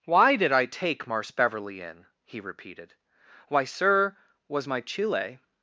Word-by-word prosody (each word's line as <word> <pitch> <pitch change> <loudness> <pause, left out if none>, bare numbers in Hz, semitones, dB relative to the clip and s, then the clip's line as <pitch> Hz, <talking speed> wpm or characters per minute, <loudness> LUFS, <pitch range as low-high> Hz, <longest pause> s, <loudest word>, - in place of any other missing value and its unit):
Why 175 +11 +7
did 265 - +2
I 130 -1 +5
take 165 +3 -4
Marse 110 -3 -5
Beverly 105 -5 -1
in?" 85 0 -15 0.2
he - - -12
repeated. - - -15 0.5
Why, 140 -2 +2
sir, 195 +6 +2 0.3
was 145 -1 -5
my 130 -3 -4
chile 195 - -4
135 Hz, 150 wpm, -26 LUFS, 110-180 Hz, 0.5 s, Why